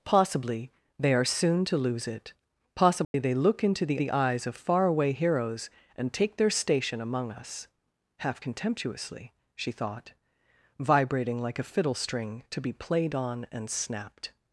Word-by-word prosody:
Possibly 135 - +2 0.3
they 140 -1 +4
are 125 0 +4
soon 175 +6 +3
to 180 -2 +1
lose 125 -3 -1
it. 115 -2 -9 0.4
Possibly 180 -6 +4
they 135 -1 +1
look 200 - +3
into 195 -3 +3
the 150 -2 0
the 145 - -1
eyes 130 -3 +1
of 120 0 -5
faraway 170 -4 +3
heroes, 130 -7 0 0.3
and 125 0 -3
take 205 +8 +1
their 215 -1 +4
station 130 - +1
among 120 +1 -4
us 105 - -10 0.5
half - - -4
contemptuously, 215 - -5 0.2
she - - -4
thought - - -7 0.7
(vibrating 135 -4 +3
like 120 0 -4
a - - -4
fiddle 150 -10 +1
string, 115 -1 -4
to - - -6
be 130 -3 -4
played 165 0 -1
on 120 -2 -3
and 110 -3 -8
snapped). 105 -4 -5
130 Hz, 155 wpm, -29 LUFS, 120-170 Hz, 0.7 s, they